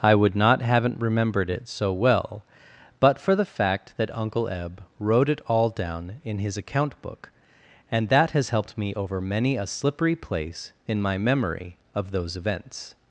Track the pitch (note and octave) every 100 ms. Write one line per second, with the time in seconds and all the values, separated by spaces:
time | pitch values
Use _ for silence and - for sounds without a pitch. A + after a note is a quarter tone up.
0 | G#2+ G#2+ G#2 G2+ A2 B2+ A#2 A#2+ B2 A#2+
1 | A2+ A2+ A2+ G2+ F2+ F2+ - - G2+ F#2
2 | B2 G#2 - G#2+ _ _ - - - _
3 | C3+ C#3 - F#3+ G3 - G2+ G2 - -
4 | A2 - A2 A#2 G#2+ F#2 F2 F2+ F#2+ _
5 | G#2 A2+ C#3 D3 - A2+ A#2 - F2 E2+
6 | F2 A#2 A2+ G#2 G#2 G2 - C#3 D3 -
7 | - - - _ _ _ _ _ _ A#2
8 | G#2+ C3 D#3+ D3+ C3 A2+ - - G2+ G2+
9 | G2 F#2+ F#2+ G#2 B2+ B2+ G2 - C#3+ -
10 | E3 E3 - F2+ D#2 F2+ - _ - G#2+
11 | G2+ F#2+ A2 C#3 F#2+ D#2+ F2+ - _ G2+
12 | F#2+ G2 F2 F2 G2 F#2 - - - _
13 | _